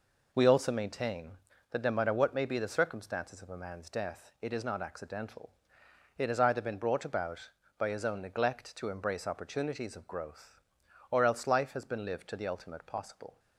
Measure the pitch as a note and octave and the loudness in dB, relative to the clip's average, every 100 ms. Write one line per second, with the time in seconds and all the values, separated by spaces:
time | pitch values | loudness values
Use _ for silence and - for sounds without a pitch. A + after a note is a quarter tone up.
0 | _ _ _ - B2+ C3 - A#2 G#2 - | _ _ _ 6 8 8 4 -2 -4 -4
1 | A#2+ F2+ E2 G2 _ _ _ A#2+ A#2+ A2 | -4 -4 -10 -18 _ _ _ -2 0 2
2 | A2 A2 C#3 C3 C3 B2+ G#2+ - E3 A2 | 2 4 2 2 -2 -2 0 2 0 -2
3 | - F#2+ F2 F#2+ F#2 F2+ F2+ F2 E2+ A2+ | -6 -6 -6 -14 -12 -10 -8 -10 -8 -4
4 | F#2+ E2+ - _ A#2 A#2 A#2+ G2+ E2 - | -4 -8 -20 _ -6 -4 -4 -4 -6 -10
5 | E2 G2+ A2 - - _ _ _ - - | -10 -8 -8 -12 -18 _ _ _ -20 -20
6 | _ - B2+ A#2 B2 A#2 A2+ G2+ A#2 B2+ | _ -4 -2 4 4 4 -2 -2 0 0
7 | D3+ G#2 E2+ E2+ - _ _ _ G#2+ G#2 | 0 -2 -2 -6 -14 _ _ _ -2 0
8 | A2 G2+ F#2+ A2+ A#2 C3 - - A2 F#2+ | -2 -2 -6 2 0 0 -16 -8 -6 -2
9 | G2+ F#2+ G2 E2+ F2 C#3+ D3 C3+ A2+ F#2 | -2 0 -2 -4 -4 -2 -2 -4 -6 -8
10 | - F2+ D#2 - - _ _ _ _ - | -8 -6 -6 -10 -20 _ _ _ _ -20
11 | - B2+ A#2+ A#2 - B2+ C#3 C3+ - A2+ | 0 6 6 4 4 4 2 -6 -6 -6
12 | G2+ F2+ - G2 G2+ F2+ - E2 - G#2 | -4 -6 -6 -4 -4 -4 -8 -14 -8 -8
13 | - - - _ _ | -8 -16 -18 _ _